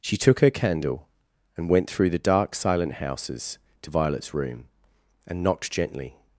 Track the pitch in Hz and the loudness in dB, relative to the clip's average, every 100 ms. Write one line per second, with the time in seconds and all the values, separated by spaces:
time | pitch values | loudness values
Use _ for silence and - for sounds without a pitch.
0 | - 104 135 127 143 - 107 82 71 64 | -4 4 4 6 4 4 0 0 -2 -4
1 | - _ _ _ _ - 85 90 - - | -10 _ _ _ _ -8 2 2 2 0
2 | 92 85 - 95 104 - 101 90 82 - | 0 2 4 4 2 -2 0 0 -2 -4
3 | 69 67 - 62 - - _ _ - 80 | -6 -6 -8 -10 -10 -14 _ _ -4 0
4 | 78 67 - 76 65 60 58 _ _ _ | 0 -2 -6 -6 -6 -8 -16 _ _ _
5 | _ _ - 90 92 90 - - 85 69 | _ _ -10 -2 0 0 -4 -4 -4 -6
6 | 64 - _ | -10 -14 _